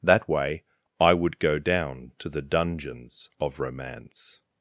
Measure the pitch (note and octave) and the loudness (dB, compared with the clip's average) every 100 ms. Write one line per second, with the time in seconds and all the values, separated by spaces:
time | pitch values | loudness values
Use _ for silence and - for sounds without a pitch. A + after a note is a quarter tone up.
0 | F2+ G#2 - D2+ C#2 D#2 _ _ _ _ | 6 4 4 -2 -2 -6 _ _ _ _
1 | E2+ F2+ E2+ - D#2 D2+ D2 F2+ D2+ C2 | 6 6 2 0 0 2 0 0 -2 -8
2 | B1+ _ - D2 C#2 D#2+ E2+ E2 C#2 B1 | -16 _ -8 -8 -2 0 0 -4 -8 -12
3 | A#1+ - - _ D2 C#2 C2 B1+ B1+ A#1 | -16 -16 -18 _ -6 -4 -6 -6 -10 -12
4 | A1+ - - - _ _ | -16 -16 -16 -18 _ _